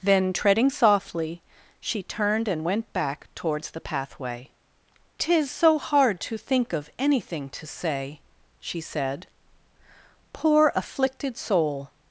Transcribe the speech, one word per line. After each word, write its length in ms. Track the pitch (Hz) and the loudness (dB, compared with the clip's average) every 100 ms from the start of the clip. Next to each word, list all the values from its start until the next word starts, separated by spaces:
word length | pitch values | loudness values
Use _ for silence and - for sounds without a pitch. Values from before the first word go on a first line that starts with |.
Then 300 | 196 196 185 | 4 2 2
treading 360 | 185 208 196 269 | 2 2 4 2
softly 720 | - 220 202 - 170 160 175 _ - _ _ | 4 4 4 0 -6 -4 -8 _ -20 _ _
she 240 | - 214 | -8 -6
turned 440 | - - 208 220 220 | -8 -4 0 0 0
and 160 | 156 | 0
went 280 | 160 208 - | 0 -2 -2
back 360 | 190 147 143 - | -4 -2 -4 -12
towards 360 | - 170 151 - | -6 -2 -2 -6
the 100 | 160 | -12
pathway. 680 | - 147 135 - 127 120 131 _ _ _ _ _ _ _ | -6 -4 -4 -6 -6 -6 -12 _ _ _ _ _ _ _
"'Tis 340 | - 339 277 | 2 2 2
so 260 | - 330 311 | 2 4 4
hard 420 | - 294 262 185 | 2 2 2 0
to 180 | - 220 | -6 -8
think 360 | - 262 233 | -2 0 0
of 160 | 156 - - | -4 -6 -2
anything 500 | 285 269 - 156 139 | 2 2 0 -8 -6
to 160 | - | -10
say," 560 | 156 - 170 139 135 151 _ _ _ _ | -12 -6 -4 -2 -6 -12 _ _ _ _
she 220 | - 175 | -8 -8
said. 460 | - 156 135 147 - _ _ _ _ _ - - - _ _ | -6 -4 -2 -4 -10 _ _ _ _ _ -20 -20 -20 _ _
"Poor 380 | - 311 302 302 | -2 2 6 4
afflicted 600 | - - - 269 _ 277 226 | 2 -6 -2 -2 _ -8 -6
soul!" 540 | - 185 156 143 139 _ _ | 0 2 2 -2 -10 _ _